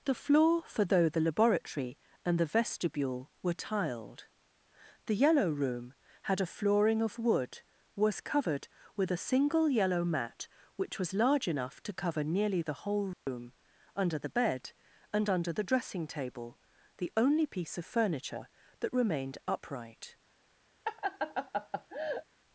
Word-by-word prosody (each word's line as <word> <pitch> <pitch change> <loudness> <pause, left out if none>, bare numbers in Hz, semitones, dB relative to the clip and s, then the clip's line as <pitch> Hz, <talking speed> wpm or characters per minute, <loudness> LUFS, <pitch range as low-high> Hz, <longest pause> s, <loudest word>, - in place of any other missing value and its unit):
The 270 -3 +1
floor 320 +3 +5
for 210 - +1
though 175 -3 +5
the 160 +1 0
laboratory 155 - +2 0.3
and 175 -1 +2
the 165 -3 +1
vestibule 145 - 0
were 175 -1 +2
tiled, 165 - -4 0.8
"The 220 - +1
Yellow 280 - +5
Room" 125 -4 -2 0.3
had 195 0 +1
a 190 - 0
flooring 210 +4 +3
of 225 +1 -3
wood 225 - +1 0.3
was 210 0 +2
covered 205 - -1 0.3
with 190 -3 0
a 180 - -1
single 290 +4 +4
yellow 190 -9 +3
mat 155 -9 -2 0.3
which - - -3
was 185 -1 -2
large 250 +6 +4
enough 135 -6 -3
to 205 - -6
cover 170 -4 -2
nearly 185 +3 +1
the 150 -3 -5
whole 205 0 0
room, 125 -10 -7 0.4
under 180 -5 +1
the - - -7
bed 225 - +1 0.4
and 210 0 +2
under 175 -3 +1
the 210 +1 -2
dressing 200 -10 0
table 125 -5 -7 0.4
the 175 - -4
only 285 +8 +5
piece 180 - -6
of 175 - -5
furniture 205 - -1 0.3
that - - -3
remained 155 - 0
upright. 115 -5 -6
185 Hz, 140 wpm, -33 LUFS, 150-220 Hz, 0.8 s, floor